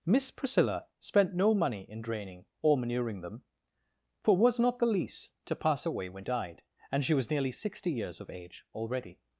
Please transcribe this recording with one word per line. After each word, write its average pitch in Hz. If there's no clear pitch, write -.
Miss 247
Priscilla 113
spent 190
no 196
money 135
in 107
draining 104
or 151
manuring 120
them; 95
for 202
was 233
not 247
the 240
lease 196
to -
pass -
away 104
when 95
died, 98
and 139
she 151
was 131
nearly 139
sixty -
years 104
of 98
age 90
already? 113